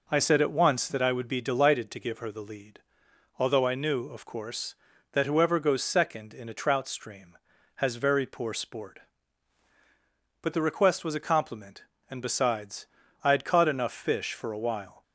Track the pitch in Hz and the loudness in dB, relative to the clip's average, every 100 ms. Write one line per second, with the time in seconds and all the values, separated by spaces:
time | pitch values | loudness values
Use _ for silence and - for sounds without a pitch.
0 | _ 147 - 151 147 151 170 127 - 135 | _ 0 4 4 4 4 4 4 -2 0
1 | 127 127 120 127 120 123 143 135 107 107 | 0 0 -2 -4 -2 4 4 4 -2 -8
2 | 117 113 113 107 104 104 104 - _ _ | -6 -6 -8 -8 -10 -12 -14 -20 _ _
3 | _ _ _ - 127 135 127 131 151 135 | _ _ _ -2 2 4 2 0 -2 -2
4 | 139 120 - 117 110 - - - _ _ | -4 -12 -10 -10 -8 -8 -10 -12 _ _
5 | _ 143 135 151 165 170 147 135 - 185 | _ -2 2 2 4 2 2 0 2 2
6 | 165 110 110 131 113 107 - 135 131 - | 0 -4 -16 -14 -12 -4 0 0 -2 -10
7 | 110 98 90 - _ _ _ - 135 120 | -12 -18 -20 -20 _ _ _ -2 -2 0
8 | 139 143 131 - 117 107 - 117 98 - | 2 2 -2 -6 -6 -4 -8 -10 -12 -18
9 | _ _ _ _ _ _ _ _ _ _ | _ _ _ _ _ _ _ _ _ _
10 | _ _ _ _ 165 165 156 - 196 - | _ _ _ _ -4 0 -2 4 4 4
11 | 165 151 - 160 151 110 98 - _ _ | -4 -6 2 0 0 -12 -14 -20 _ _
12 | _ 131 120 - 127 110 104 - - _ | _ -8 -4 2 2 0 -6 -14 -16 _
13 | _ _ 143 143 - 175 160 135 120 - | _ _ 2 2 4 4 4 2 -4 -2
14 | - 117 - - 120 107 117 110 95 - | -2 -2 -4 -8 -8 -4 -2 -4 -8 -20
15 | _ | _